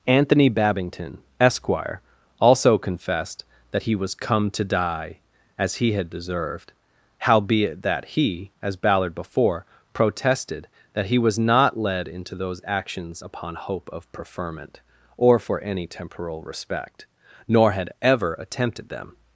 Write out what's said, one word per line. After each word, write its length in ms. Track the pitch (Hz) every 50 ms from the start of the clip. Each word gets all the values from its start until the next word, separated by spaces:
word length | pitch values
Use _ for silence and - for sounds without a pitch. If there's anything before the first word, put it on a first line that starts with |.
| _
Anthony 420 | - 127 135 147 139 147 147 143 131
Babington, 680 | 107 110 107 107 101 98 90 90 - - 87 73 - - _ _ _ _
Esquire, 600 | 123 127 - - - - 92 80 - - 85 87 _ _ _ _ _ _ _ _
also 380 | 117 120 127 127 - 127 113
confessed, 680 | 98 - 101 90 87 - - 87 80 82 - - - - _ _ _ _ _
That 120 | - 101
he 120 | - 113 110
was 220 | 95 95 92 -
come 340 | - - - 117 107 104 101
to 120 | - - 107
die, 540 | 92 104 90 90 85 82 80 80 82 85 _ _ _ _ _ _ _ _ -
as 180 | 98 92 -
he 160 | - 123 117
had 160 | 104 98 90 82
deserved; 640 | 85 87 85 90 90 85 82 73 73 85 - - _ _ _ _ _ _ _ _ _ _
howbeit 640 | - 123 117 110 101 101 113 110 104 87 76 90
that 240 | - 101 85 71 - - -
he 340 | 156 151 110 87 85 92 - _ _
(as 160 | - 101 95 92
Ballard 360 | - 107 98 95 92 87 85
before) 520 | 95 85 _ _ 135 123 104 85 82 - _ _ _ _ _
protested 760 | _ - 113 107 101 - - 131 131 - - - 78 76 - _ _ _ _ _ _
that 140 | 107 98 92
he 100 | 123 123
was 200 | 117 113 98 110
not 380 | 113 113 117 127 139 131 -
led 320 | 110 107 98 95 90 87 -
into 260 | 82 92 87 - 98
those 280 | 90 95 92 92 92 -
actions 580 | 95 101 98 95 - - 95 87 85 85 -
upon 360 | - 82 - - - 85 85
hope 340 | - - - 98 87 _ -
of 220 | - 85 - _ -
preferment, 680 | - 85 - - - 90 85 80 76 71 - - - _ _ _ _ _ _ _
or 220 | - 120 123 120 110
for 200 | - - 101 87
any 260 | - 101 98 92 87
temporal 560 | 82 - - 90 82 - - 87 85 80 80 80
respect; 640 | - 76 - - _ 92 82 - - _ - - _ _ _ _ _ - - -
nor 240 | - 113 113 113 107
had 200 | 92 95 90 - - _ -
ever 320 | 127 135 120 98 85 80
attempted 540 | - 73 _ - - 123 117 - - 107 -
them. 280 | - 113 - - - _ _ _ _